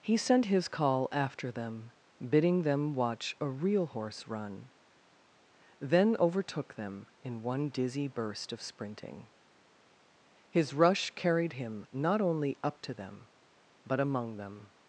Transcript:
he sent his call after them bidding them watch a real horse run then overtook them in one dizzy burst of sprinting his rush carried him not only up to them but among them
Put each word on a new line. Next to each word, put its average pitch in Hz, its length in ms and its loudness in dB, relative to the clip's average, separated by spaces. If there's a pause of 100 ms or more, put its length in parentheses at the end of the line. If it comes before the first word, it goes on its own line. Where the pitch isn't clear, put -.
he 226 160 2
sent 247 280 4
his 190 220 2
call 131 440 2
after 131 400 -2
them 113 400 -8 (280)
bidding 156 440 4
them 147 300 2
watch 120 460 -2
a 151 80 -2
real 170 400 0
horse 110 400 -8
run 107 440 -8 (1080)
then 180 380 6
overtook 170 580 0
them 101 320 -8 (140)
in 117 220 -8
one 135 260 -2
dizzy 131 380 -2
burst 113 460 -6
of 113 80 -10
sprinting - 680 -12 (1200)
his 151 240 0
rush 170 380 4
carried 170 420 0
him 113 380 -8
not 165 300 0
only 160 420 0
up - 200 -4
to - 100 -8
them 101 340 -12 (580)
but 131 140 0
among 123 380 -2
them 101 340 -12 (180)